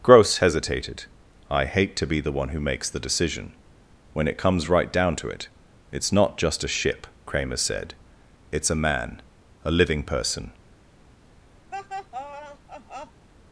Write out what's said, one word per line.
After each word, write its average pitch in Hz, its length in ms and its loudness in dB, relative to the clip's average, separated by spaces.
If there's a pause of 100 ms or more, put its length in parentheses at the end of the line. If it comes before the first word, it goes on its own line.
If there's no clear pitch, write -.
Gross 117 340 10
hesitated. 76 680 0 (440)
"I 71 140 2
hate 95 320 0
to - 100 -2
be 76 140 0
the 73 100 -4
one 67 180 -4
who 76 120 -6
makes 69 280 -4
the 76 120 -8
decision. - 560 -4 (560)
When 76 160 0
it - 80 -4
comes 87 320 2
right 82 240 2
down 90 240 2
to - 120 -8
it" 50 200 -12 (420)
"It's 69 220 -4
not 196 240 4
just 76 260 -2
a 65 60 -4
ship," - 360 -4 (200)
Kramer 65 320 -4
said. 50 380 -6 (580)
"It's - 180 -2
a 80 60 0
man, 73 440 -2 (440)
a 82 60 -2
living 82 340 2
person. - 480 -6 (3000)